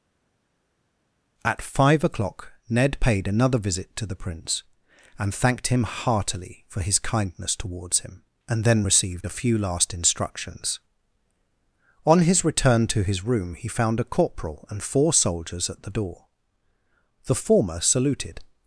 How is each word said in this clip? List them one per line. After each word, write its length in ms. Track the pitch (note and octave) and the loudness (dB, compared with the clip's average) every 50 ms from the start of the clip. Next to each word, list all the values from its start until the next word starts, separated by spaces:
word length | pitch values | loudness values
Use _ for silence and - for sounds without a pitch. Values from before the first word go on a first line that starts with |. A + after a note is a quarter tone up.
| _ _ _ _ _ _ _ _ _ _ _ _ _ _ _ _ _ _ _ _ _ _ _ _ _ _ _ _ _ | _ _ _ _ _ _ _ _ _ _ _ _ _ _ _ _ _ _ _ _ _ _ _ _ _ _ _ _ _
At 180 | A2+ G#2+ - | -2 -2 -2
five 420 | - - - - C3+ C#3 D#3 D3+ F3+ | -8 -6 2 4 6 6 6 4 2
o'clock 500 | E3 - - G#2 F2 - - - - - _ _ - | -2 -2 -2 -6 -6 -6 -10 -18 -20 -20 _ _ 0
Ned 300 | A2+ A#2+ C3 C#3 C#3 - | 2 2 2 2 2 2
paid 280 | - B2+ A2 G2 F2+ | 2 4 4 2 0
another 320 | G2 G2+ A2+ C3 C3 B2+ A#2+ | 0 2 2 4 4 2 2
visit 360 | F#2+ G#2 F2 F#2 E2+ _ _ | 0 -2 -4 -4 -6 _ _
to 80 | - A2+ | -10 -8
the 100 | F2+ F#2 | -8 -8
prince, 480 | - - F#2+ E2 E2 - - - - - _ _ _ _ _ _ _ _ - _ - | -8 -8 -10 -10 -10 -6 -6 -6 -6 -8 _ _ _ _ _ _ _ _ -20 _ -4
and 140 | G#2 G#2 - | -4 -4 -2
thanked 360 | - - B2+ B2 - - - | 2 2 0 0 0 -2 0
him 140 | B2 B2+ A2+ | 0 0 0
heartily 840 | - - - - C3 A#2 G#2 F#2 - - F2+ F2+ F#2+ - _ _ | -2 -4 -4 0 0 0 2 0 -2 -6 -6 -10 -14 -16 _ _
for 140 | _ - G#2 | _ -8 -6
his 180 | D#2+ G2 G2 - | -2 0 0 0
kindness 560 | - - - A2 G2+ F#2 - - F#2 - - | 0 0 0 0 -2 -2 -6 -8 -8 -8 -6
towards 460 | - - G2 F2 F2+ F2 F2+ - - | -6 -6 -8 -8 -10 -4 -2 -2 -2
him, 220 | - - F#2 - _ _ _ _ _ - | -2 -4 -16 -18 _ _ _ _ _ -2
and 160 | A#2+ A2+ G2+ | -2 2 4
then 200 | A#2 A#2 A2 G2+ | 4 4 4 4
received 440 | F#2+ - - - F#2+ F2+ E2+ - | 4 2 2 2 0 -8 -8 -8
a 100 | F#2+ - | -8 -8
few 240 | - - A#2+ A#2 G#2+ | -4 -2 0 0 0
last 340 | G#2 F#2+ F2 F2 - - | 0 -2 -2 -2 -2 -2
instructions. 840 | - F2 E2+ - - - G2+ - _ - - - - - - - - - _ _ _ _ _ _ _ _ _ _ _ _ _ _ _ _ _ _ _ _ _ _ _ _ _ | -2 0 0 0 0 0 -4 -6 _ -12 -12 -12 -14 -8 -8 -8 -8 -8 _ _ _ _ _ _ _ _ _ _ _ _ _ _ _ _ _ _ _ _ _ _ _ _ _
On 160 | D3+ D#3+ F3+ | 6 6 6
his 240 | E3 D#3+ F#3+ - - | 6 4 4 4 2
return 420 | D#3+ - - - C3+ A#2 A2+ A#2 A2 | 0 0 4 4 6 6 6 2 2
to 140 | - A2 | 0 0
his 200 | F#2+ F#2 G2+ F2+ | 0 0 -2 -2
room 320 | F#2 A#2 B2+ A2 F2+ F2+ F2 | -2 -2 -2 -2 -2 -4 -8
he 140 | - - A2 | -8 -10 -6
found 320 | - - A#2 A2 A2+ A2+ | -2 -2 0 0 0 -2
a 40 | A#2 | -4
corporal 640 | _ - - E3+ - - - - E2 D2+ - - - | _ 2 0 0 0 0 -8 -8 -8 -10 -12 -14 -12
and 140 | G#2+ G2+ | -10 -10
four 300 | - - - C3+ D3 E3 | -10 -2 2 2 2 4
soldiers 580 | - - - G#2+ F2 E2+ E2 - - F2 - - | 2 2 2 2 -2 -4 -8 -10 -8 -6 -6 -6
at 120 | F#2 - | -8 -10
the 80 | - - | -12 -8
door. 360 | G2 A#2 G#2 F2 E2+ - _ _ _ _ _ _ _ _ _ _ _ _ _ _ _ _ _ _ _ _ _ | -6 -4 -4 -4 -8 -14 _ _ _ _ _ _ _ _ _ _ _ _ _ _ _ _ _ _ _ _ _
The 100 | - - | -2 -2
former 460 | - - - A3 G3+ A2+ F2 D#2+ E2 | -2 2 2 4 4 4 0 -4 -2
saluted. 600 | - - - B2+ B2+ C#3+ B2+ - - E2 - - - _ _ _ _ | 0 0 2 2 2 0 0 -2 -6 -10 -10 -14 -16 _ _ _ _